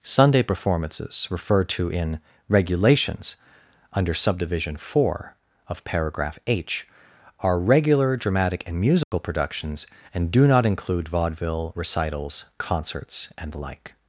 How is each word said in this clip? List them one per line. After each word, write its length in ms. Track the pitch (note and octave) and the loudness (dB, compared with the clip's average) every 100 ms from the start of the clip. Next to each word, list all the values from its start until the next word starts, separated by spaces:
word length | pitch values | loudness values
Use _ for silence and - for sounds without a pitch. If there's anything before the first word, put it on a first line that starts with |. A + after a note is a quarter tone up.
Sunday 380 | - - C#3+ C3+ | 0 6 6 6
performances 840 | A#2 F#2 G2+ E2+ D#2+ - - - - | 2 0 0 0 -2 -6 -8 -6 -6
referred 400 | F2 - G2+ F2+ | -6 2 2 2
to 200 | - F2 | -2 -2
in 300 | E2+ D#2+ D#2 _ _ _ | -2 -2 -4 _ _ _
"Regulations," 840 | G#2 F2+ F2 G#2+ C#3+ - - - - _ _ _ _ _ | 2 4 2 4 4 0 -6 -10 -12 _ _ _ _ _
under 200 | G2+ F2+ | -2 0
Subdivision 640 | D#2+ - F2+ E2+ F2 D#2 D#2 | 0 0 0 -2 -2 -4 -8
four 580 | - D3 A2+ - - _ _ _ - | -2 2 2 -2 -10 _ _ _ -12
of 160 | - | -10
Paragraph 560 | - E2+ D#2+ D2+ D2 - - | -4 -2 -2 -2 -6 -6 -4
H, 400 | G#2+ - - - _ _ _ - _ | -4 -4 -8 -10 _ _ _ -20 _
are 180 | F#2+ F2+ | 0 2
regular 580 | F#2 C#3+ D3+ C#3+ C3+ B2+ | 4 4 4 2 2 -2
dramatic 460 | G#2 F#2+ F#2 F2+ - | 0 0 0 -2 -6
and 120 | E2+ | -2
musical 400 | A2 F3 D3+ F2+ | 2 2 0 -4
productions 680 | - D#2 D2 - D#2 D2 - - - | -4 -4 -4 -4 -8 -8 -10 -16 -8
and 180 | F2+ E2+ | -2 2
do 160 | A#2 C#3+ | 4 6
not 180 | B2+ | 6
include 440 | A2+ F#2 - F2+ D#2+ | 4 0 -2 -4 0
vaudeville, 640 | E2+ E2 D#2 E2 E2 E2 | 0 0 -2 -4 -4 -6
recitals, 680 | - E2 F2 D#2 D2 C#2+ - - _ | -6 -4 -2 -2 -4 -6 -8 -10 _
concerts 720 | - E2+ D#2 D2 - - - - | -4 -2 -2 -8 -8 -8 -8 -10
and 140 | D#2 | -10
the 80 | D2 | -8
like. 340 | C#2 C#2 - _ | -10 -12 -20 _